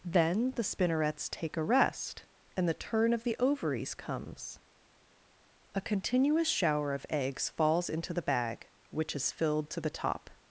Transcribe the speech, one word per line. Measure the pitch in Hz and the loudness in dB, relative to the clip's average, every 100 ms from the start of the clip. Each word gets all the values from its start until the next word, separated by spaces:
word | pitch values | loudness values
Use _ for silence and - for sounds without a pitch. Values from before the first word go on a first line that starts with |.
Then | 175 170 160 190 254 | 2 4 4 2 0
the | 254 | 0
spinnerets | 214 - 180 160 151 156 - | -4 2 2 4 0 -2 -8
take | - 160 - | -6 -4 -2
a | |
rest | 160 254 - - - - - _ _ - | 2 4 4 0 -10 -12 -18 _ _ 0
and | 175 | 0
the | |
turn | 160 - 220 226 | 0 -2 2 4
of | 233 | 2
the | 240 - | 0 2
ovaries | 262 285 156 131 135 | 2 2 0 -2 -4
comes. | - - 131 - - - - _ _ _ _ _ _ _ _ _ _ _ | -8 -6 -4 -6 -10 -14 -14 _ _ _ _ _ _ _ _ _ _ _
A | 196 | -8
continuous | - 196 - 254 277 311 320 | -2 -2 0 2 4 2 0
shower | - 165 151 147 | 0 2 2 0
of | 139 - | -4 -2
eggs | 147 135 131 - | -2 -2 -2 -6
falls | - 156 165 175 | 0 2 2 0
into | 160 - | -4 -2
the | 165 | -2
bag, | 156 127 117 110 - _ _ | 0 0 0 -4 -12 _ _
which | 147 156 | -4 -2
is | 139 - | -2 -4
filled | - 156 151 151 | 0 0 0 -2
to | - | -4
the | 151 | -4
top. | - - - - - _ | -2 -2 -4 -8 -20 _